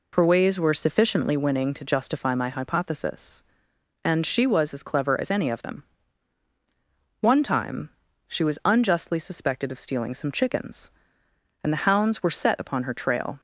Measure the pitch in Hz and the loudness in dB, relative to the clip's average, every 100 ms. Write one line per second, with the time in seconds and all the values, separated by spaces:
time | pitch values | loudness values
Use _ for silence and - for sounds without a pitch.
0 | _ - 170 180 185 190 160 151 156 - | _ 2 4 6 4 2 0 2 2 2
1 | 226 - - 147 143 135 131 139 135 135 | 2 2 0 0 0 0 -2 -4 -2 -2
2 | - 147 135 127 127 131 131 170 180 156 | -2 -4 0 0 -2 -4 -2 -2 -2 -4
3 | 76 - - - _ _ _ _ _ _ | -6 -8 -18 -20 _ _ _ _ _ _
4 | 165 160 160 - 262 185 151 139 - 143 | 0 0 2 0 2 2 0 -4 -2 0
5 | 139 131 165 202 143 117 - - _ _ | 2 0 0 0 0 -2 -6 -12 _ _
6 | _ _ _ _ _ _ _ _ _ _ | _ _ _ _ _ _ _ _ _ _
7 | _ _ 214 277 285 135 - 127 151 _ | _ _ 4 4 4 0 0 -8 -10 _
8 | _ _ _ - 156 151 190 233 208 170 | _ _ _ -2 0 2 2 4 4 0
9 | - 165 - - 143 131 135 131 - 131 | 0 -4 -4 -4 -4 -2 -6 -6 -4 -4
10 | 113 123 147 - 254 - - - - _ | -4 -4 -6 -2 -2 -2 -6 -14 -18 _
11 | _ _ _ _ _ _ 147 151 - 202 | _ _ _ _ _ _ -2 0 2 2
12 | 214 220 175 - 240 - - 131 127 120 | 2 0 -2 0 -2 -2 -4 -4 -4 -4
13 | - 120 - 139 | -2 -2 -4 -8